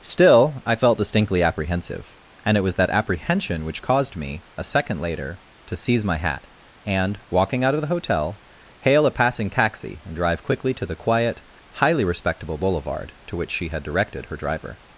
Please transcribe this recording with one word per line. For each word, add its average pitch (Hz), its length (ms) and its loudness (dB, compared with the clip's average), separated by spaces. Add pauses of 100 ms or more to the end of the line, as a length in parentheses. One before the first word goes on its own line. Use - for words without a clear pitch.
Still 139 640 6
I 117 80 0
felt 117 240 4
distinctly 101 460 2
apprehensive, 85 720 -4 (260)
and 107 140 2
it 98 60 2
was 92 120 0
that 92 140 2
apprehension 101 760 -2
which 78 180 -8
caused 131 320 0
me, 73 280 -8 (140)
a - 60 -8
second - 360 -2
later, 80 400 -6 (280)
to - 80 -6
seize 120 280 2
my 90 140 0
hat, 78 300 -4 (360)
and, 95 360 0 (100)
walking 95 340 2
out 135 120 2
of 151 60 -2
the 151 120 -2
hotel, 92 460 -2 (400)
hail 147 260 4
a 135 60 4
passing 120 400 0
taxi, - 540 -2
and 82 100 -12
drive 85 300 -2
quickly - 300 -2
to 101 120 -6
the 92 80 -6
quiet, 113 480 0 (300)
highly 147 320 2
respectable 80 520 -4
boulevard 78 580 -4 (120)
to - 80 -8
which 85 160 -4
she 82 180 -4
had 78 140 -6
directed 76 440 -4
her 78 100 -8
driver. 76 420 -6 (180)